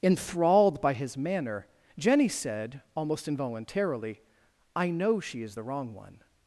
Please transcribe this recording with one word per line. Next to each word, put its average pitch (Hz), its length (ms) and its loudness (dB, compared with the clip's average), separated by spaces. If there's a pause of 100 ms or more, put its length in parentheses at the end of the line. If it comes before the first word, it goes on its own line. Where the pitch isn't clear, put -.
Enthralled 185 760 4
by 139 120 2
his 127 220 -6
manner, 135 520 -4 (300)
Jenny 254 300 4
said, 120 540 -6 (140)
almost 156 320 -2
involuntarily, 123 920 -4 (520)
"I 175 160 0
know 190 300 2
she 120 220 -8
is 107 140 -10
the 110 100 -10
wrong 131 300 -6
one!" 98 280 -18 (240)